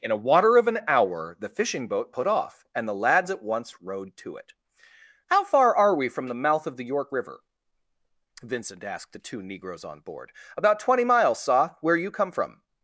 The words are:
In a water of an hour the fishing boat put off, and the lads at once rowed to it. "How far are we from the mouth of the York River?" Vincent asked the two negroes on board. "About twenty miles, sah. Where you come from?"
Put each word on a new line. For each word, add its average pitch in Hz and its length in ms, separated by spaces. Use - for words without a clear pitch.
In 113 80
a 110 60
water 170 420
of 233 100
an 233 200
hour 90 520
the 104 80
fishing 139 400
boat 101 240
put 127 160
off, - 480
and 117 140
the 104 80
lads 147 340
at 185 140
once 110 380
rowed 95 360
to 78 200
it. - 160
"How 392 160
far 262 320
are 208 180
we 139 140
from 131 200
the 123 60
mouth 151 320
of 135 120
the 123 80
York 135 260
River?" 123 300
Vincent 110 400
asked 95 300
the - 80
two - 200
negroes 92 440
on 76 160
board. 65 320
"About 208 240
twenty 247 240
miles, 226 340
sah. 139 420
Where 165 140
you 175 160
come 190 220
from?" - 300